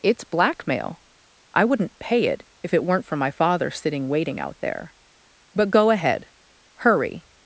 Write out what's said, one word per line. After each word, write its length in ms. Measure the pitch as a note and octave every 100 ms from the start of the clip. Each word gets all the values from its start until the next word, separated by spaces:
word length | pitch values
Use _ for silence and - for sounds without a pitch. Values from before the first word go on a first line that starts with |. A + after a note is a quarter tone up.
"It's 200 | G3 A#3+
blackmail! 760 | - E3 G#3 E4+ - C3 G#1+ - _ _ _ _ _
I 120 | -
wouldn't 340 | A3+ C4 F3+ _
pay 260 | - A#3+
it, 180 | C3 C#2+ - _
if 100 | F3+
it 100 | E3+
weren't 220 | D#3+ F#3
for 100 | -
my 160 | D3+ C3+
father 380 | - E3 F3+ C3+
sitting 380 | - D#3 C#3+ C3+
waiting 300 | D3 D#3+ C3+
out 200 | C#2 -
there. 340 | - - - _ _ _ _ _ _
But 160 | G3+ G3+
go 180 | G#3+ G#3+
ahead. 380 | G#3+ D#3 - - _ _ _ _
Hurry!" 500 | - A#3+ F#3 A2+ - _ _